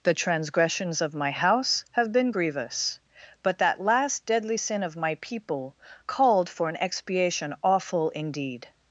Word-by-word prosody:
The 175 -2 +4
transgressions 165 +1 +1
of 160 -2 -1
my 145 -2 -1
house 200 - +3
have 235 -2 +1
been 250 +1 +3
grievous; 170 -10 -2 0.4
but 185 -1 0
that - - +3
last 245 +8 +2
deadly 225 0 0
sin 210 -2 -2
of 170 -3 -5
my 160 -1 -1
people 145 - -7 0.3
called 220 -10 +4
for 165 -2 -2
an 160 - -5
expiation 180 -5 -1
awful 185 -4 +2
indeed! 145 -5 -7
180 Hz, 150 wpm, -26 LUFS, 155-215 Hz, 0.4 s, The